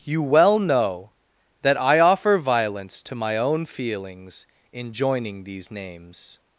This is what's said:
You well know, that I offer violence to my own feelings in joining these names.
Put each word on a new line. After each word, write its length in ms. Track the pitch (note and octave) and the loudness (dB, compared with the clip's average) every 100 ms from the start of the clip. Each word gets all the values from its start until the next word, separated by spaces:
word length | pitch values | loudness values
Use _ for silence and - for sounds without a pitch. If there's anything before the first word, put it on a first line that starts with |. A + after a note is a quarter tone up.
You 200 | - D#3+ | -4 -4
well 340 | C#3+ D3+ F#3 G#3+ | 4 6 6 4
know, 540 | F#3 C3 G#2+ F2+ G2+ _ _ _ _ _ | 2 2 2 -4 -12 _ _ _ _ _
that 180 | C#3 C#3 | 0 2
I 200 | C3 D#3 | 4 6
offer 400 | E3+ F#3+ G#3 G3 | 6 4 2 2
violence 640 | C3+ A#2+ G#2+ G2+ F#2+ - | 2 0 0 -4 -10 -12
to 100 | - | -10
my 240 | B2 A2 A2 | -6 -4 -2
own 300 | B2+ D#3+ E3 | 0 -2 -6
feelings 800 | - A#2+ G2+ F#2+ F#2 F#2 - - _ _ | -6 -6 -4 -8 -14 -14 -14 -14 _ _
in 220 | B2 A#2+ | -12 -10
joining 520 | A2 C3+ C3 A2+ G2 | -2 0 0 -4 -8
these 260 | F#2+ G2 F2+ | -10 -12 -10
names. 720 | G#2 F#2+ F2 F2 F2 - - _ | -12 -12 -14 -16 -14 -14 -16 _